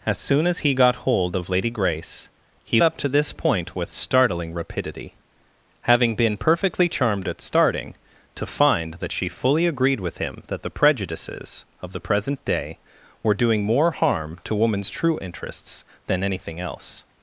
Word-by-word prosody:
As - - 0
soon 145 +4 +2
as 175 0 +1
he 145 -2 +3
got 125 -1 +3
hold 90 -8 +2
of 90 -1 -3
Lady 95 +5 +1
Grace, 90 -8 -3 0.3
he 115 - +3
up 165 -1 +3
to - - -1
this 145 +2 +2
point 95 - -1
with 85 -1 -4
startling 85 -11 +2
rapidity; 85 -1 -7 0.7
having 120 -2 +4
been 115 -3 +2
perfectly 175 - +2
charmed 110 - 0
at - - -6
starting - - +2 0.4
to' - - -5
find 80 0 +2
that - - -5
she - - -2
fully 150 +7 +1
agreed 135 - +1
with 90 -2 -5
him - - -5
that - - -5
the - - -7
prejudices 110 - 0 0.2
of 90 0 -10
the 95 - -6
present 110 +7 -1
day - - -2 0.4
were 105 -2 +3
doing 110 -1 +2
more 145 +11 +3
harm 85 - -1
to - - -5
woman's 105 -2 +1
true 165 -1 0
interests 90 -4 -6 0.2
than 95 +1 0
anything 95 -4 -4
else. 90 -1 -2
110 Hz, 170 wpm, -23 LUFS, 90-140 Hz, 0.7 s, having